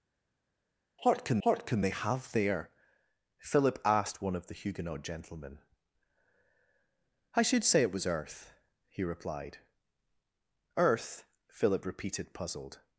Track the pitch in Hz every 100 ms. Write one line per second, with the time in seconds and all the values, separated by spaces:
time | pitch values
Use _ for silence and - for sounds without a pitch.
0 | _ _ _ _ _ _ _ _ _ _
1 | 254 - - 110 233 - - 110 95 -
2 | 107 127 - 117 101 90 - _ _ _
3 | _ _ _ _ - 147 135 123 107 107
4 | 101 - 95 90 - 104 101 95 85 73
5 | 71 80 78 82 69 71 _ _ _ _
6 | _ _ _ _ _ _ _ _ _ _
7 | _ _ _ - 226 247 - 160 113 92
8 | 92 80 76 - - _ _ _ _ -
9 | 87 82 90 73 73 - _ _ _ _
10 | _ _ _ _ _ _ _ - 170 113
11 | - - - _ _ - 110 92 92 -
12 | 98 - 82 - 87 76 69 - _